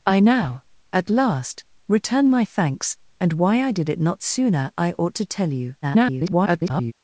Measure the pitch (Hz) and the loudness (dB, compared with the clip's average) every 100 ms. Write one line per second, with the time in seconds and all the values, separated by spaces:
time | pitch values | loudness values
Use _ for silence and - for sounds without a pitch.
0 | - 196 208 254 151 127 - - _ 185 | 2 4 6 4 -2 -6 -14 -20 _ -4
1 | 180 226 262 135 127 - - - - 208 | 0 0 2 0 -4 -12 -20 -20 -2 -2
2 | - 262 277 254 214 - 156 135 - - | 0 2 4 2 0 0 -2 -2 -8 -10
3 | - _ 180 160 180 233 262 185 151 170 | -16 _ -2 2 2 2 0 -2 -2 0
4 | 160 - - - 254 156 131 - 175 175 | -2 -2 -6 -2 0 0 -2 -2 -4 -2
5 | 170 - 208 - 175 135 123 135 143 156 | -4 -4 -8 -4 -4 -2 -6 -6 0 2
6 | 254 131 175 170 190 170 185 143 117 - | 2 0 -2 0 0 0 -2 -2 -4 -6